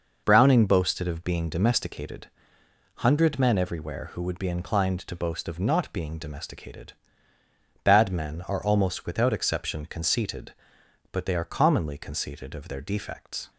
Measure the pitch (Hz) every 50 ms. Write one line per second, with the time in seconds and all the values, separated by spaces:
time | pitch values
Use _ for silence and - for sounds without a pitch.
0 | _ _ _ _ _ - 104 110 127 139 131 120 110 98 101 92 90 - - -
1 | 87 87 85 82 - 90 87 85 82 80 78 85 98 117 120 - - - - -
2 | 73 - 53 - - - _ _ _ _ _ _ _ _ _ _ _ _ _ -
3 | - 120 143 143 165 160 135 127 135 123 110 95 92 - 87 80 76 78 71 -
4 | - - - 90 87 90 87 - 98 90 87 87 87 - 110 101 95 95 92 90
5 | - - 87 - 87 85 82 - - - 80 82 92 117 151 180 - - - 95
6 | 80 76 80 80 80 73 73 71 - - 69 - - - - - - - - _
7 | _ _ _ _ _ _ _ _ _ _ _ _ _ _ _ _ _ 98 98 107
8 | 113 98 92 85 78 73 76 85 - - 98 90 - 104 104 104 98 90 - -
9 | - - 85 - 117 127 113 - - - - 80 - - - 78 80 - - 85
10 | 82 - - 123 110 - - 65 57 - - _ _ _ _ _ _ _ _ _
11 | _ _ - 92 87 - 90 85 82 _ - - 139 165 160 107 82 76 71 71
12 | - - 73 - - - 71 - 67 69 73 76 73 - 69 69 - - 101 104
13 | - - - - _ _ - - - - _